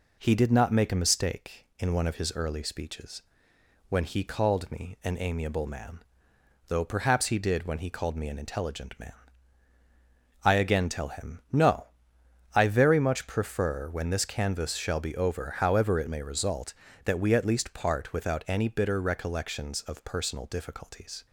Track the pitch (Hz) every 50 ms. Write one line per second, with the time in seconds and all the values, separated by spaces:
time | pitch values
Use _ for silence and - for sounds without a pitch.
0 | _ _ _ _ - 113 113 104 123 117 120 120 120 - 110 110 107 - 98 90
1 | 87 - - - 101 87 - - _ - - - _ _ _ - 92 90 85 87
2 | 85 82 - - 85 80 - 82 82 78 76 76 78 - - - 78 76 - -
3 | - - - - _ _ _ _ _ _ _ _ _ _ _ _ _ _ 98 92
4 | 82 - - 98 98 - - - 110 107 101 92 90 - 90 87 85 90 95 _
5 | - 92 90 85 90 90 82 82 78 78 78 80 73 73 73 64 110 95 85 80
6 | _ _ _ _ _ _ _ _ _ _ _ _ _ - 85 85 82 - - 101
7 | - 135 127 123 - - 113 104 98 98 90 82 82 87 80 78 87 87 - -
8 | 85 85 78 78 76 73 71 73 71 - - 107 92 78 76 - 65 64 - -
9 | 58 - - - - - _ _ _ _ _ _ _ _ _ _ _ _ _ _
10 | _ _ _ _ _ _ _ _ - 98 98 101 101 92 104 95 90 87 - -
11 | 76 67 - - - 71 78 - _ _ - 143 160 131 80 - - _ _ _
12 | _ _ _ _ _ _ _ _ _ _ - 110 107 104 104 120 135 151 160 156
13 | 139 131 131 - - - - 113 101 - - - 95 80 69 67 69 76 82 82
14 | 82 85 92 101 - - - - 101 98 92 87 82 - - - - - 82 80
15 | 78 78 - - 92 90 82 - 64 71 - - 95 90 92 107 110 104 92 82
16 | 73 80 80 76 71 71 69 - - 98 85 65 62 - - _ - - - -
17 | - - 92 85 98 104 113 117 - 107 113 117 - - _ - - 87 80 67
18 | - - - 82 - 87 80 78 - - 95 95 110 113 - - 104 98 101 98
19 | 92 90 87 - - 87 85 82 76 - - - 76 73 73 - - - 76 -
20 | _ - - 90 - - - 69 64 - - 87 - - - - - - - -
21 | - - - - - _